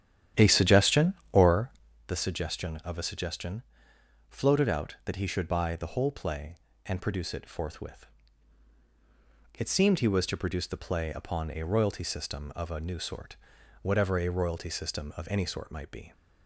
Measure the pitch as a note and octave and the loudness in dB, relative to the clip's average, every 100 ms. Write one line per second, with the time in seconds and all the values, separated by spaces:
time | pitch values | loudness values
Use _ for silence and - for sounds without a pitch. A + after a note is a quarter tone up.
0 | _ _ _ - G#2+ - F#2 G2+ - D3 | _ _ _ 6 6 6 8 8 8 4
1 | E3+ - - G2 F2+ F2 B2+ _ - _ | 2 0 2 6 8 6 0 _ -20 _
2 | - F2+ - E2+ E2 - E2+ D#2 E2+ E2 | -8 -4 -4 -4 -6 -4 -6 -6 -8 -6
3 | - D#2+ E2+ - F2 G#2 - _ _ _ | -6 -6 -6 -6 -8 -8 -12 _ _ _
4 | _ _ _ - C3+ C#3+ C3 D2+ - - | _ _ _ 0 2 4 4 0 -4 -10
5 | - F#2 G2 - E2 F2 E2+ E2 E2 - | -8 -4 -2 -2 0 0 0 -4 -6 -2
6 | C#3 C#3 F2 D2 D2+ E2 _ _ - F2+ | -2 -2 -6 -6 -10 -16 _ _ -6 -4
7 | - F#2 E2 D2+ - - D#2+ - - - | -2 -4 -6 -8 -10 -8 -8 -8 -14 -14
8 | - _ _ _ _ _ _ _ _ _ | -20 _ _ _ _ _ _ _ _ _
9 | _ _ _ _ _ - - - G3 F#3 | _ _ _ _ _ -8 -4 2 4 4
10 | A2+ F#2+ - F#2+ F2+ F2+ - F2 - E2+ | 4 2 0 -2 -2 -2 -4 -10 -4 -2
11 | D#2+ - - E2+ D#2+ C#2 D#2+ A2 G#2 - | -2 -6 -4 -4 -4 -6 -2 2 0 -2
12 | E2+ - - D2+ D2 - E2 D#2+ E2 E2+ | -8 -8 -8 -10 -10 -8 -6 -6 -6 -6
13 | - - - - - - - - F#2 G2+ | -8 -10 -12 -20 -20 -20 -20 -8 0 2
14 | F#2+ F#2 F2 F2+ F2 E2 E2+ - D#2 - | 2 2 0 0 -2 -2 -8 -8 -8 -8
15 | D2 - E2 G2+ F2 - - D#2 C#2 - | -8 -10 -4 -2 -2 -6 -10 -12 -10 -14
16 | D#2+ _ _ _ | -16 _ _ _